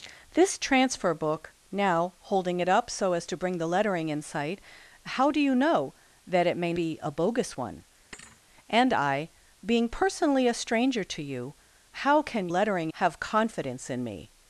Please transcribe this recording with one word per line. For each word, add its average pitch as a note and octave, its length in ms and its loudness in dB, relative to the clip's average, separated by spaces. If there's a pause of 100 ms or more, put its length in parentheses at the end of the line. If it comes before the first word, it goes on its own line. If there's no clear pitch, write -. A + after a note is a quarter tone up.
(320)
This F4+ 240 4
transfer B3+ 560 2
book, D#3 400 -4 (180)
now," F#3 480 0
holding F3+ 400 -2
it F3 100 2
up G#3 200 4
so F#3+ 240 0
as E3+ 140 -2
to F3 100 -6
bring F3+ 220 -4
the E3 80 -2
lettering F3+ 420 0
in D3+ 140 -4
sight, D#3 360 -6 (460)
"how C4 240 2
do D4+ 100 0
you C#4 140 4
know B3 400 2 (320)
that F3 220 2
it C3 100 0
may E3+ 180 -2
be E3 260 -2
a D3+ 80 -4
bogus F#3+ 480 -2
one? G2 260 -8 (840)
And B3 240 4
I, C#3+ 380 0 (340)
being A#3 240 2
personally C#4+ 600 2
a A#3 60 2
stranger A#3+ 500 0
to - 180 -10
you, C3+ 320 -8 (380)
how D4 320 2
can F#3+ 260 -4
lettering F3 440 0
have F3 260 -2
confidence G3 720 -2
in B2 120 -4
me?" G#2+ 280 -10 (180)